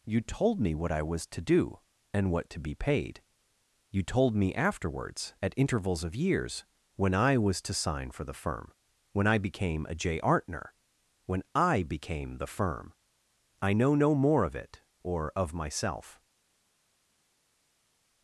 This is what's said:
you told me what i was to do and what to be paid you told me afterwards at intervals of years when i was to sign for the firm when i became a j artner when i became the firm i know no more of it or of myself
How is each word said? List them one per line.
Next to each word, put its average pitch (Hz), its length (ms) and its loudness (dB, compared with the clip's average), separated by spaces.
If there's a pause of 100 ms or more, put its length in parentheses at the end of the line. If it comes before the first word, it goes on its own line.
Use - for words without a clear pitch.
you 110 140 0
told 202 400 0
me 92 140 2
what 80 180 -2
i 76 120 0
was 82 240 -4
to - 140 -10
do 85 380 2 (340)
and 98 180 2
what 85 200 0
to - 80 -10
be 73 140 -6
paid - 480 -2 (720)
you 98 100 0
told 120 340 2
me 98 200 4
afterwards 69 880 -4
at 95 120 -2
intervals 95 480 0
of 85 120 -4
years 123 500 -2 (300)
when 98 180 4
i 127 220 4
was 101 240 2
to - 140 -6
sign 69 360 -4
for - 140 -10
the 71 80 -8
firm - 400 -6 (400)
when 101 140 2
i 107 140 4
became 87 500 -2
a 85 60 -6
j 82 240 -2
artner 110 480 -2 (580)
when 92 160 -2 (140)
i 151 260 4
became 71 560 -6
the - 80 -6
firm 65 480 -4 (680)
i 98 140 2
know 131 220 4
no 147 180 6
more 139 300 4
of 78 100 -2
it - 280 -12 (200)
or 85 320 -2
of 87 200 0
myself 76 680 -6 (2000)